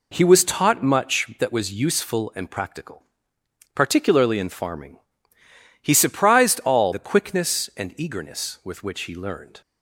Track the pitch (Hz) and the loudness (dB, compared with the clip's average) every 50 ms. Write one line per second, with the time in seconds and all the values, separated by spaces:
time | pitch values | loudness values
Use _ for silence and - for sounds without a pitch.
0 | _ _ - - 180 175 185 180 - - - - 185 208 226 - - 135 135 131 | _ _ 0 2 6 8 8 6 6 -2 -2 0 2 2 2 2 2 2 2 2
1 | - - - - - - 110 _ 123 - 120 117 101 95 98 104 131 165 - - | 0 -2 -4 -4 -4 -8 -4 _ -4 -2 -2 -4 -4 -4 -4 -4 -2 -2 -2 -4
2 | - - - 113 110 - _ 95 92 85 - - 95 - _ 80 - - 76 - | -4 -2 -4 -4 -4 -4 _ -10 -10 -8 -6 -8 -8 -8 _ -18 -18 -18 -20 -20
3 | _ _ _ _ _ _ _ _ _ _ _ _ _ _ _ - 139 - - 302 | _ _ _ _ _ _ _ _ _ _ _ _ _ _ _ -2 0 2 2 0
4 | - - 180 139 127 117 110 104 92 90 - - 95 87 85 76 69 69 65 _ | 2 4 4 4 4 4 2 -2 -2 -6 -6 -8 -8 -8 -8 -10 -12 -18 -20 _
5 | _ _ _ _ _ _ _ _ _ _ _ - _ _ _ _ _ - 147 - | _ _ _ _ _ _ _ _ _ _ _ -20 _ _ _ _ _ 2 2 2
6 | - 143 - - 196 208 233 254 254 - - - - 127 131 120 107 92 87 101 | 2 0 0 2 4 6 6 6 4 4 0 -2 0 2 2 4 2 2 -2 -6
7 | _ - - - - - - 185 170 - - - - - _ - 101 90 - - | _ 0 0 0 0 0 -4 -4 -2 -2 -4 -4 -6 -8 _ -10 -10 -10 -8 -10
8 | 156 160 123 92 76 71 - - - - - _ _ 95 87 - - 98 87 - | -10 -8 -8 -10 -10 -10 -10 -10 -10 -10 -10 _ _ -14 -12 -8 -8 -8 -8 -8
9 | - - 85 87 92 101 87 67 64 - - - _ _ _ _ | -10 -10 -10 -8 -8 -8 -8 -8 -12 -20 -20 -20 _ _ _ _